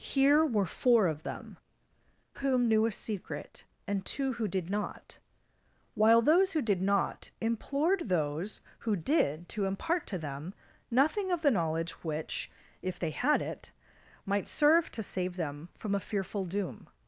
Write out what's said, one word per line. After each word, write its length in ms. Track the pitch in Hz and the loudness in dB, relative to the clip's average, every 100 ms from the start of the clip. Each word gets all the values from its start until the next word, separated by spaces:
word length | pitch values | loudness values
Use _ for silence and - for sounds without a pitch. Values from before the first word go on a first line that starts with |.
Here 420 | - 269 269 302 | -2 2 4 4
were 220 | 320 214 | 4 0
four 400 | 185 - 254 233 | 0 0 4 6
of 160 | 180 151 | 4 0
them, 380 | 139 127 - - _ _ _ _ _ _ _ - | -6 -8 -10 -16 _ _ _ _ _ _ _ -4
whom 300 | 269 254 240 | 0 2 4
knew 180 | 220 226 | 4 2
a 60 | |
secret 720 | - - 202 - 151 147 - - _ - | -2 -4 -6 -4 -8 -8 -14 -16 _ -4
and 180 | 196 | -2
two 280 | - - 269 | -2 -2 -2
who 160 | 233 208 | 0 -2
did 200 | 185 170 | -2 -2
not, 520 | 208 190 - - - _ _ _ _ _ _ _ | -2 -4 -8 -12 -14 _ _ _ _ _ _ _
while 280 | - 220 233 | 2 6 6
those 320 | 226 339 381 | 6 4 4
who 80 | 320 | 0
did 200 | 220 185 | 0 0
not 480 | 190 202 135 - - _ | 2 2 0 -6 -16 _
implored 680 | 226 226 - 277 320 381 247 | -2 -2 -4 0 2 0 2
those 540 | 175 147 147 208 - - _ | 0 0 -4 -6 -10 -18 _
who 160 | - 196 | -2 -2
did 520 | 156 311 156 156 175 | 2 2 2 -2 -8
to 160 | - 190 | -4 -2
impart 420 | 196 - 339 - | -2 -2 -2 -2
to 100 | 180 | -6
them 380 | 156 139 160 - _ _ _ | -4 -6 -8 -10 _ _ _
nothing 400 | 233 302 - 381 | 0 2 0 -2
of 120 | 349 | 2
the 100 | 302 | 2
knowledge 520 | 208 165 160 170 - | 2 0 -2 -4 -4
which, 460 | 165 151 - - - _ - _ | -4 -4 -4 -8 -8 _ -20 _
if 160 | 185 - | -6 -2
they 140 | 160 | -4
had 300 | 139 247 202 | -2 0 2
it, 280 | 147 - - _ _ _ - - - | 0 -6 -12 _ _ _ -20 -14 -2
might 220 | 202 - | -2 -2
serve 420 | - 294 330 330 | 2 6 6 2
to 140 | - | -8
save 320 | 208 - 180 180 | -4 -2 -2 -2
them 320 | 151 147 160 - | -4 -4 -12 -8
from 160 | 208 | -2
a 120 | 196 - | -2 0
fearful 400 | 208 190 208 185 | -4 -2 -4 -2
doom. 420 | 196 170 113 - _ | -2 -4 -6 -16 _